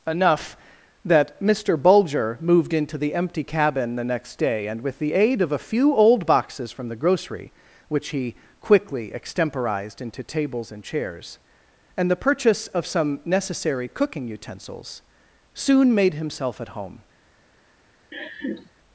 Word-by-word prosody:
Enough 160 Hz, -1 st, +1 dB, 0.5 s
that 150 Hz, -2 st, +3 dB
Mister 210 Hz, -3 st, +2 dB
Bulger 150 Hz, -, +4 dB
moved 170 Hz, -1 st, +3 dB
into 155 Hz, -1 st, -1 dB
the 150 Hz, 0 st, -2 dB
empty 175 Hz, -3 st, -3 dB
cabin 145 Hz, -6 st, 0 dB
the 120 Hz, -, -4 dB
next 125 Hz, 0 st, -5 dB
day, 105 Hz, -2 st, -1 dB
and, 110 Hz, +1 st, -6 dB
with 135 Hz, 0 st, -5 dB
the 150 Hz, 0 st, -2 dB
aid 220 Hz, +4 st, +3 dB
of 170 Hz, -5 st, +1 dB
a 145 Hz, -, -1 dB
few 270 Hz, +6 st, +2 dB
old 220 Hz, -4 st, +6 dB
boxes 130 Hz, -6 st, +1 dB
from 125 Hz, -3 st, -9 dB
the 115 Hz, -, -7 dB
grocery, 175 Hz, +9 st, -2 dB, 0.4 s
which 150 Hz, -1 st, -3 dB
he 130 Hz, -6 st, -5 dB, 0.2 s
quickly 185 Hz, -, +2 dB
extemporized 120 Hz, -, -4 dB
into 125 Hz, +1 st, -9 dB
tables 125 Hz, -8 st, -5 dB
and 105 Hz, -1 st, -14 dB
chairs, -, -, -7 dB, 0.6 s
and 180 Hz, -1 st, 0 dB
the 180 Hz, -, +3 dB
purchase 230 Hz, -2 st, +2 dB
of 175 Hz, -3 st, -4 dB
some 150 Hz, -5 st, -1 dB
necessary 170 Hz, -8 st, -1 dB
cooking 160 Hz, -, -4 dB
utensils, 110 Hz, -2 st, -13 dB, 0.5 s
soon 270 Hz, -3 st, +4 dB
made 190 Hz, -6 st, +3 dB
himself 145 Hz, -6 st, -6 dB
at -, -, -9 dB
home. -, -, -12 dB
155 Hz, 140 wpm, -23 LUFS, 125-185 Hz, 0.6 s, old